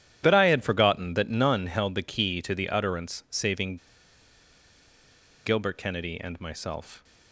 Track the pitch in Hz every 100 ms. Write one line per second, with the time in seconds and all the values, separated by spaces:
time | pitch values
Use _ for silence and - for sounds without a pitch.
0 | _ _ 156 196 190 147 - 101 104 95
1 | 90 87 - 113 135 113 90 98 101 95
2 | - - 101 87 - 95 95 107 101 87
3 | 85 - _ - 107 95 95 90 _ _
4 | _ _ _ _ _ _ _ _ _ _
5 | _ _ _ _ - 110 101 - 101 90
6 | 85 82 90 85 85 80 90 78 - -
7 | _ _ _